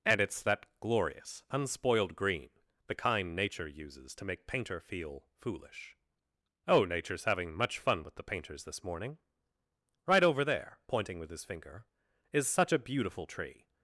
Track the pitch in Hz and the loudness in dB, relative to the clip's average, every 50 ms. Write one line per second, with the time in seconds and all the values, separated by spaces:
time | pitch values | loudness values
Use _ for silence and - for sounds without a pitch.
0 | _ - 113 101 101 - - - - 104 101 - - _ _ _ - 110 117 110 | _ 4 4 4 4 0 0 -2 2 2 2 2 0 _ _ _ 0 2 4 4
1 | 90 76 67 - - - - - _ _ - 139 139 131 - - - 127 117 110 | 4 2 0 -6 -14 -14 -16 -16 _ _ -2 -2 -2 -2 -4 0 2 4 4 4
2 | 101 87 80 - 98 98 92 78 64 - _ _ _ _ _ _ _ - 107 - | 2 0 -2 0 0 0 0 0 -4 -14 _ _ _ _ _ _ _ -8 -6 0
3 | - 120 117 104 92 87 82 90 101 101 - - 85 78 71 76 78 73 67 67 | 2 2 2 2 0 0 0 0 0 0 -2 -6 -8 -8 -8 -10 -12 -12 -12 -16
4 | 65 65 - - 101 95 90 - _ - - 131 113 - 95 82 - - 101 90 | -16 -16 -12 -8 -6 -6 -6 -6 _ -6 -6 -6 -4 -4 -8 -8 -8 -8 -8 -8
5 | 80 76 71 69 _ _ _ _ - 123 95 - - - - - - - - _ | -8 -8 -10 -14 _ _ _ _ -8 -6 -6 -6 -12 -16 -16 -16 -16 -16 -20 _
6 | _ _ _ _ _ _ _ _ _ _ _ _ _ - 190 147 101 87 87 85 | _ _ _ _ _ _ _ _ _ _ _ _ _ 4 4 4 6 4 0 -2
7 | 80 - 95 85 - 110 101 90 87 82 80 90 120 120 - - - 135 113 85 | -2 -4 -8 -2 0 0 0 0 0 -6 -2 -2 -2 -2 -2 -2 0 0 0 2
8 | 76 - _ - - - 104 87 - - 76 71 - 80 - - - 92 85 82 | -2 -10 _ -14 -8 -6 -8 -8 -6 -10 -14 -12 -12 -12 -12 -10 -8 -8 -6 -6
9 | 101 131 151 _ _ _ _ _ _ _ _ _ _ _ _ _ _ _ _ _ | -6 -10 -10 _ _ _ _ _ _ _ _ _ _ _ _ _ _ _ _ _
10 | _ - 185 190 175 175 147 131 143 147 135 80 - - - _ _ - - 113 | _ 4 6 8 8 6 6 4 2 2 0 0 -2 -8 -16 _ _ -2 0 0
11 | 101 - 90 85 80 80 85 78 - - 85 82 - 73 76 107 - _ _ _ | 0 -2 -6 -8 -8 -8 -10 -12 -10 -10 -10 -10 -10 -14 -16 -16 -18 _ _ _
12 | _ _ _ _ _ _ - 147 135 - - - 175 - 165 143 117 - 135 139 | _ _ _ _ _ _ 0 0 0 2 2 2 4 4 2 0 0 -2 -2 0
13 | 110 92 - 95 82 - - - 82 65 65 64 _ _ _ _ | 0 -2 -2 -6 -10 -8 -6 -8 -8 -8 -8 -18 _ _ _ _